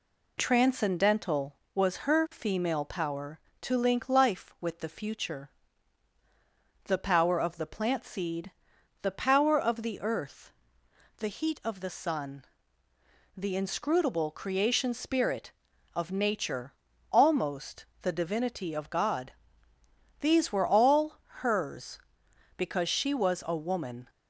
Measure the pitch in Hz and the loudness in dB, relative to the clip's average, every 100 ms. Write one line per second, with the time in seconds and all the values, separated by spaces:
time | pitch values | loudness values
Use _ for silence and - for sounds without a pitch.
0 | _ _ _ - - 247 262 254 202 175 | _ _ _ -8 2 4 4 2 0 4
1 | 202 214 - 147 139 _ _ - 190 - | 4 2 0 -2 -2 _ _ 0 0 0
2 | - 320 320 - 214 185 175 156 147 185 | 2 2 2 -4 -2 0 0 -2 -2 -4
3 | 151 139 143 156 _ _ - 254 240 247 | -4 -4 -8 -12 _ _ -2 0 2 0
4 | - 262 269 185 - _ 170 - 156 - | 2 4 4 0 -10 _ -6 -6 -10 -8
5 | 214 220 - 143 139 _ _ _ _ _ | -8 -6 -6 -8 -12 _ _ _ _ _
6 | _ _ _ _ _ _ _ _ - 185 | _ _ _ _ _ _ _ _ -4 -2
7 | 202 175 170 175 165 - 156 - 214 262 | 2 2 4 2 -2 -4 -8 -4 -2 -2
8 | - - 170 165 175 _ _ _ _ _ | -6 -6 -4 -6 -10 _ _ _ _ _
9 | 196 - 262 269 302 302 220 233 226 208 | -6 -2 2 4 4 2 0 -2 -6 -4
10 | 220 220 139 - - _ _ _ _ _ | -4 -4 -6 -14 -20 _ _ _ _ _
11 | _ _ 214 - 320 302 226 190 185 - | _ _ -8 -4 -4 -2 -6 -6 -8 -6
12 | 180 160 139 139 - _ _ _ _ _ | -4 -4 -6 -10 -18 _ _ _ _ _
13 | _ _ _ - 196 185 190 - 285 339 | _ _ _ -6 -4 -2 -2 -4 2 2
14 | 320 165 156 - 196 190 214 240 247 240 | 2 0 -2 -4 -4 0 2 2 -2 -6
15 | - 262 208 120 - _ _ _ _ 170 | -4 0 0 -2 -10 _ _ _ _ -6
16 | 170 190 208 208 - 131 127 _ _ _ | -4 -2 -2 -2 -4 -4 -6 _ _ _
17 | _ 220 302 294 147 139 - - - _ | _ 6 6 6 0 -4 -12 -18 -20 _
18 | 190 165 165 214 240 - 180 151 147 165 | -4 -2 -2 -2 -2 -4 -6 -6 -4 -2
19 | 208 147 135 - _ _ _ _ _ _ | 0 -2 -6 -18 _ _ _ _ _ _
20 | _ _ 294 330 320 196 185 208 254 294 | _ _ 2 4 4 0 4 6 6 6
21 | 311 - _ - 247 208 143 139 - - | 2 -8 _ -4 0 0 -2 -8 -14 -18
22 | _ _ _ _ _ - 180 190 175 - | _ _ _ _ _ -8 -4 -2 -2 -2
23 | 277 285 190 180 - 165 156 185 131 120 | -2 0 0 0 -4 -4 -2 -4 -4 -8
24 | 127 _ | -14 _